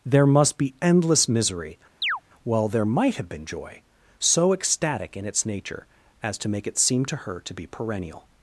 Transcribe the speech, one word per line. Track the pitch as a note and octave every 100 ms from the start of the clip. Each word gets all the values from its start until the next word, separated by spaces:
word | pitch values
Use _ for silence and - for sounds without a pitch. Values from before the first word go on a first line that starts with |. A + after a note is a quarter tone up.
There | B2 C#3
must | C#3+ C#3+ D3 -
be | C#3 -
endless | F3 F3 E3 D#3 -
misery, | A2+ G#2+ F2 D#2 E2+ _ _ - - _ _
while | A#2+ A2+ G#2+
there | A2+
might | G#2+ C3+ C4+ -
have | F2+
been | D#2+ D#2
joy, | E2 C#2+ - _ _ _ _
so | - - F3+
ecstatic | F#3 - - D#3+ B2 E2+ G2+
in |
its | G2+ - A2
nature | G2+ - - - _ _ _
as | A2 G2
to | G#2+
make | G#2 A2+
it | -
seem | - B2+ C3+
to | D3+
her | - F2
to | -
be | F#2+ E2+
perennial. | - A2+ G2+ E2+ C#2+ _ _